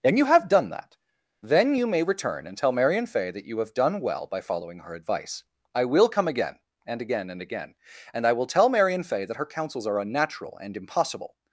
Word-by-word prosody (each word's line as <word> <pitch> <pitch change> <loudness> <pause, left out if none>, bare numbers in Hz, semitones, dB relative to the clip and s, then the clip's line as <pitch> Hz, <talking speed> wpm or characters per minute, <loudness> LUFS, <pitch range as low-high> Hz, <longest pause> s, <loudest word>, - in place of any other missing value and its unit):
And 215 - +5
you 290 - +6
have 330 +4 +6
done - - +4
that, - - -13 0.5
then 285 +1 +4
you 245 -3 +1
may 165 -7 +1
return 195 +3 -3
and 95 - -14
tell 135 +2 +2
Marion 135 - +2
Fay 95 - -3
that 100 +1 -12
you 115 -1 -7
have 110 0 -4
done 200 - +1
well - - -4
by - - -6
following 85 +1 -7
her 85 0 -14
advice." 80 -1 -6 0.3
"I 125 0 +2
will 175 - +6
come 200 -5 0
again, 160 - -3 0.3
and 120 +1 -7
again, 115 -6 -4
and 90 0 -11
again, 90 - -9 0.4
and 115 0 -3
I 115 - +6
will 125 +1 -2
tell 190 +8 +5
Marion 190 -6 +3
Fay 100 -11 -4
that 115 - -8
her 150 - -3
counsels 155 0 -7
are 105 - -1
unnatural 140 +10 -3
and 100 +1 -12
impossible. 95 -2 -4
125 Hz, 225 wpm, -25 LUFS, -, 0.5 s, you